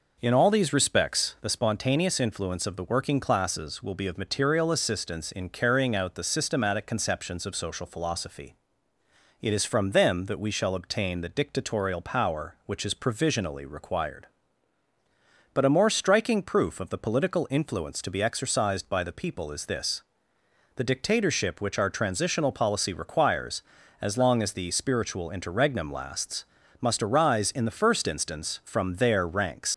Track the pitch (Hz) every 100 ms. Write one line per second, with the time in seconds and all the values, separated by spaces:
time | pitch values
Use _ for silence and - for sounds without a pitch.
0 | _ _ 120 123 185 214 156 143 - -
1 | 76 - - - 107 - 113 107 131 139
2 | 180 - 117 - 95 90 104 92 90 123
3 | 131 139 - 107 92 - 76 - 101 95
4 | 98 90 95 - 139 160 165 165 - 110
5 | - 82 - 95 90 - 120 131 131 104
6 | 92 - - 160 - 147 104 104 - 110
7 | - 90 - 87 101 - 85 - 87 85
8 | 85 85 - - 71 _ _ _ _ _
9 | _ _ _ _ 113 104 - 117 98 156
10 | 170 90 98 87 107 - 101 92 - -
11 | 95 87 85 - 143 135 - 110 95 87
12 | - 127 101 78 80 - - 101 104 -
13 | 131 107 160 120 87 71 69 73 - 90
14 | 78 64 - _ _ _ _ _ _ _
15 | _ _ _ _ _ - 135 156 214 -
16 | - 208 220 220 - 208 92 - 90 92
17 | - 117 180 180 143 139 156 101 76 -
18 | - 95 110 - 131 - 104 95 - 92
19 | 87 - 175 - 78 73 - 82 - -
20 | _ _ _ _ _ _ _ - 123 131
21 | - 226 208 - 98 - 101 - 98 -
22 | 104 92 170 - 143 - 110 104 - 85
23 | 80 - 139 80 60 - _ - - _
24 | 101 107 127 120 101 - 90 - - 123
25 | 101 95 82 90 87 92 147 117 76 67
26 | 67 - - - - _ _ _ 120 -
27 | 104 139 160 113 101 139 117 - 220 226
28 | - 76 - 78 82 - - 107 92 90
29 | 123 101 87 92 95 58 -